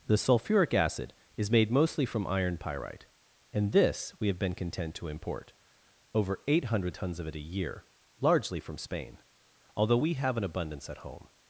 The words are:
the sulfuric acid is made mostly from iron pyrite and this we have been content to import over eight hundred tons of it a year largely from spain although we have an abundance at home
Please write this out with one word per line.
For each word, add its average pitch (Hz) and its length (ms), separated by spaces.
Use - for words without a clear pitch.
the 110 80
sulfuric 160 580
acid 80 400
is 104 140
made 110 200
mostly 143 340
from 107 220
iron 90 300
pyrite 62 480
and 104 200
this 156 460
we 107 80
have 92 120
been 92 160
content 85 400
to 82 140
import 76 420
over 98 320
eight 151 180
hundred 98 300
tons 90 240
of 80 80
it 73 80
a 76 160
year 85 340
largely 131 380
from 76 200
spain 64 400
although 110 220
we 156 180
have 131 220
an 107 80
abundance 82 440
at 76 100
home - 320